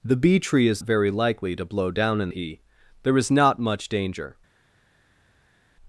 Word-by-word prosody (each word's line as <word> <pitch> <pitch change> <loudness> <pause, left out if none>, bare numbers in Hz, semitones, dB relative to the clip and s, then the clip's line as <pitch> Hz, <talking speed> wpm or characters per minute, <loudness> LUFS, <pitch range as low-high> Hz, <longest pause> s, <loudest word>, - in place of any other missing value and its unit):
"The 130 +3 +1
Bee 170 +9 +4
tree 140 -8 +2
is 110 -2 -1
very 105 -3 +1
likely 105 -3 -2
to 95 - -8
blow 95 0 -3
down 110 +3 0
in 95 - -4
he. 85 -3 -10 0.4
"There 130 0 +2
is 130 -1 +1
not 140 -2 +5
much 110 -4 -4
danger." 95 -4 -6
110 Hz, 165 wpm, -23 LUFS, 95-130 Hz, 0.4 s, not